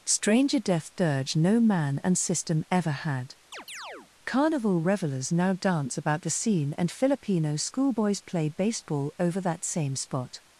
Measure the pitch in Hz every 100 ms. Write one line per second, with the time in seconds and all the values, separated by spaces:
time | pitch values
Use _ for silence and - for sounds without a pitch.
0 | - - - 226 277 285 208 170 - -
1 | 170 139 139 156 170 226 226 185 143 139
2 | 185 180 - 180 - 156 - 185 165 139
3 | 160 131 131 - _ - - - - -
4 | - _ - 240 311 311 214 175 165 202
5 | 156 131 131 170 185 185 196 170 135 -
6 | 156 151 165 - 233 185 143 160 175 -
7 | 269 277 - 180 156 147 - - 277 226
8 | 208 202 - 180 156 - 202 226 - 147
9 | 143 - 175 185 180 165 - 180 139 135
10 | - 135 123 - _